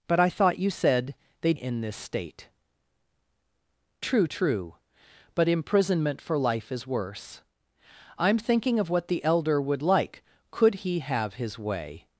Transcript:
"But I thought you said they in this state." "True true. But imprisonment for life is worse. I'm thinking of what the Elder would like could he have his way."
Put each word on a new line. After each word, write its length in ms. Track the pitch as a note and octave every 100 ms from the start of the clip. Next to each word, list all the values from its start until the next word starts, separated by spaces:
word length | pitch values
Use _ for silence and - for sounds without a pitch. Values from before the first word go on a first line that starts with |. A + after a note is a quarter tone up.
| -
"But 120 | E3+
I 100 | F3+
thought 300 | - F#3+ F3
you 100 | G3
said 460 | - D#3 B2+ B2+ - _ _
they 120 | E3
in 280 | D#3+ B2+ A#2+
this 160 | A2 -
state." 520 | - A#2 E2+ - - _ _ _ _ _ _ _ _ _ _ _ _ _ _ _
"True 260 | - B3
true. 520 | E3+ - F3 G#2+ E2+ - _ _ - - _
But 140 | - E3+
imprisonment 720 | E3+ - G3+ F#3+ F3 D3+ C#3+
for 160 | - D3+
life 340 | B2+ A#2 -
is 140 | B2 C3
worse. 560 | B2 F#2+ G#2 - - _ _ _ _ _ - - -
I'm 200 | F3+ A3+
thinking 420 | - A#3 B3+ A#3
of 100 | E3
what 180 | F3 -
the 160 | F3
Elder 360 | D#3 E3+ D#3 D3
would 220 | C#3 C#3
like 420 | D#3 F#3 A2 - _ _ _
could 260 | - A3 G#3
he 240 | F#3 F3
have 340 | C3+ B2+ A2
his 240 | - A#2 A2+
way." 480 | G#2 F#2 D2+ D#2+ _